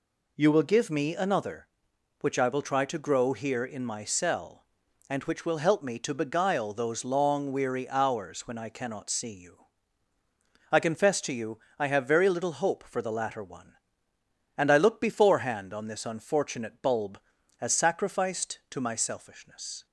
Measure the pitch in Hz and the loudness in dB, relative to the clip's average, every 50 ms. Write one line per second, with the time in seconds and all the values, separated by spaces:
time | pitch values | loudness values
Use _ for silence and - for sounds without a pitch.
0 | _ _ _ _ _ _ _ - 147 151 151 156 151 151 196 233 233 - 156 147 | _ _ _ _ _ _ _ 4 4 6 6 6 4 6 4 2 4 2 -2 -2
1 | 147 151 170 180 190 196 202 165 - - 110 120 - _ _ _ _ _ _ _ | 0 -2 -2 -2 0 0 0 0 0 -4 -10 -12 -16 _ _ _ _ _ _ _
2 | _ _ _ _ - 143 - 143 127 123 117 147 - - 147 135 139 135 - 160 | _ _ _ _ -4 -2 2 2 2 2 2 -2 -2 0 0 0 0 0 -4 -8
3 | 139 139 143 131 123 131 135 - 135 139 131 120 123 127 151 135 127 120 107 107 | 0 2 2 4 4 2 0 -2 -2 -2 -2 -2 -2 -4 -6 -8 -6 -6 -6 -8
4 | 104 - - - 180 170 139 98 82 - - - _ _ _ _ _ _ _ _ | -6 -4 -4 -2 0 0 -2 -2 -6 -12 -16 -20 _ _ _ _ _ _ _ _
5 | _ _ 135 139 - 160 160 - - 170 165 156 143 185 214 - 147 127 117 117 | _ _ -6 -4 -4 -4 -6 -4 -2 -4 -4 2 2 2 2 2 0 -8 -8 -8
6 | - - 143 135 160 131 165 170 185 196 175 135 110 104 104 117 117 117 117 113 | -6 -6 -4 -4 -4 -2 0 0 0 2 0 0 -2 -4 -4 -4 -4 -4 -4 -6
7 | - 127 131 139 143 143 143 143 143 139 131 139 135 131 127 127 127 - 131 135 | -6 -2 0 2 2 2 2 0 -2 -4 -2 -2 -2 -2 -2 -4 -6 -4 0 2
8 | 135 135 127 110 95 80 - - - - 120 113 113 110 _ - 131 117 110 101 | 2 2 0 -2 -6 -10 -14 -14 -12 -10 -10 -8 -10 -10 _ -8 -8 -8 -8 -10
9 | 92 - - - - 117 104 92 90 87 82 _ _ _ _ _ _ _ _ _ | -8 -6 -6 -6 -6 -8 -12 -14 -18 -20 -20 _ _ _ _ _ _ _ _ _
10 | _ _ _ _ _ _ _ _ _ _ _ _ _ _ 156 156 147 170 160 - | _ _ _ _ _ _ _ _ _ _ _ _ _ _ 2 2 4 2 0 4
11 | 202 202 185 - - - 139 117 113 110 110 _ _ _ _ - 147 135 143 143 | 4 4 4 2 -4 -6 -6 -4 -6 -6 -8 _ _ _ _ -4 -2 0 0 0
12 | 127 123 151 165 185 196 180 170 175 180 147 127 185 190 - - - - - 123 | 2 4 4 6 6 4 2 0 -2 -6 -4 0 0 0 0 -2 -6 -8 -6 -6
13 | 107 113 110 113 113 107 - 113 101 85 85 85 - - _ _ _ _ _ _ | -4 -2 -4 -4 -4 -4 -6 -10 -12 -12 -16 -20 -20 -20 _ _ _ _ _ _
14 | _ _ _ _ _ _ _ _ _ _ _ - 147 143 147 147 165 220 226 - | _ _ _ _ _ _ _ _ _ _ _ 0 4 6 6 8 8 6 4 2
15 | 240 220 - - 208 202 170 131 113 131 117 101 98 95 104 107 107 110 107 - | -4 -2 4 6 6 6 6 4 2 -4 -4 -6 -8 -8 -10 -8 -8 -8 -8 -8
16 | - 120 113 110 - - 156 151 139 - - 127 113 104 - _ - 135 127 113 | -8 -8 -8 -8 -6 -2 0 0 0 0 -6 -8 -8 -10 -10 _ 0 0 0 0
17 | 104 98 98 - _ _ _ _ _ _ _ _ 127 120 - - - 165 170 - | -2 -6 -10 -16 _ _ _ _ _ _ _ _ -4 -2 0 2 2 2 2 2
18 | 208 185 - 202 185 190 180 - - _ - - _ _ - 143 127 117 113 - | -4 -2 0 0 -2 -2 -2 -6 -8 _ -10 -18 _ _ -8 -4 -4 -4 -2 -2
19 | - - 113 95 - - - - - - - - - - - - - _ | -4 -4 -4 -10 -12 -20 -20 -20 -20 -20 -18 -16 -14 -12 -14 -14 -16 _